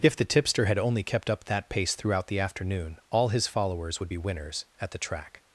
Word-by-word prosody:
If 155 -1 +8
the - - +2
tipster 145 -5 +5
had 105 0 +3
only 115 -3 +2
kept 115 +3 -1
up 110 - 0
that 100 -1 -2
pace 95 -4 +2
throughout 100 -3 0
the 100 0 -2
afternoon 95 -4 -3
all 115 +3 +5
his 115 +1 +3
followers 90 -5 -2
would 95 -3 -6
be 90 0 -6
winners 85 -5 -5
at - - -6
the - - -8
track. - - -6
100 Hz, 225 wpm, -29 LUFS, 90-110 Hz, -, If